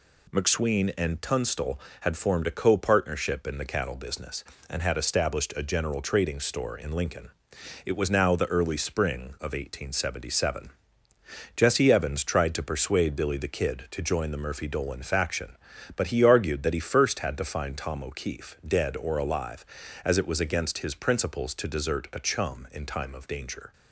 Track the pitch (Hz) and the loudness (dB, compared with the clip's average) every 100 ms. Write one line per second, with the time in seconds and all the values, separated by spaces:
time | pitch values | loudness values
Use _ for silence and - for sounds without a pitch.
0 | _ _ - 95 92 - 117 104 95 - | _ _ -2 0 2 2 2 4 2 0
1 | 85 82 - 131 120 - 65 69 - - | -2 -2 0 0 0 -2 -4 -4 -10 -4
2 | 87 80 104 90 82 - 117 104 - 104 | -4 0 2 2 0 4 6 6 6 4
3 | - 73 - 69 71 69 67 73 65 65 | 2 -4 -4 -4 -4 -6 -6 -4 -6 -8
4 | 71 - - - - - - 80 87 78 | -8 -10 -10 -12 -14 -20 -10 -4 0 0
5 | - 92 78 73 - - 76 85 78 71 | 0 2 2 0 -4 -6 -2 -2 -2 -4
6 | - 107 87 71 - 73 58 58 76 80 | 0 2 2 -2 -6 -6 -8 -8 -6 -2
7 | 87 - - _ _ - - - - 92 | -2 -6 -16 _ _ -20 -18 -12 -6 0
8 | 95 98 92 87 - 87 82 76 - - | 2 4 6 4 2 2 2 0 -2 0
9 | 92 62 64 69 76 69 67 - 69 65 | 0 0 -10 -8 -6 -6 -8 -10 -6 -4
10 | 67 62 62 - 80 - - - _ _ | -4 -6 -4 0 0 -2 -12 -20 _ _
11 | _ _ - - - - 117 - 135 110 | _ _ -20 -18 -14 4 4 8 6 6
12 | 76 73 - 92 82 82 78 80 - 98 | 4 -2 2 4 4 0 -4 -2 2 4
13 | 85 71 73 71 - - 80 65 - - | 4 2 -2 -2 -4 -2 -2 -2 -10 -6
14 | 82 85 78 73 73 71 76 73 69 64 | -2 0 -2 -4 -6 -6 -4 -4 -4 -8
15 | 65 95 90 - - - - - - - | -2 0 0 -4 -8 -16 -20 -20 -12 -4
16 | 92 117 117 123 90 69 80 82 - 131 | 0 6 10 8 6 0 0 0 2 4
17 | 139 - 71 71 76 82 69 69 - 73 | 4 2 -4 -4 -4 -4 -4 -6 -6 -6
18 | 65 - - 64 - - 80 90 71 69 | -8 -8 -8 -8 -14 -16 0 0 2 -4
19 | 80 76 71 76 62 57 - - - - | -2 -2 0 -2 -4 -12 -18 -18 -16 -4
20 | 85 92 87 78 80 85 80 - 80 - | 2 2 2 0 0 0 0 -4 -6 -2
21 | - 123 - - 65 - 82 78 73 71 | 0 0 0 -4 -6 -6 -4 -4 -2 -4
22 | - - - - 82 62 64 76 73 78 | -4 -6 -4 -2 -4 -6 -12 -10 -6 -6
23 | 67 65 - 71 64 - - _ _ | -6 -10 -8 -8 -8 -12 -16 _ _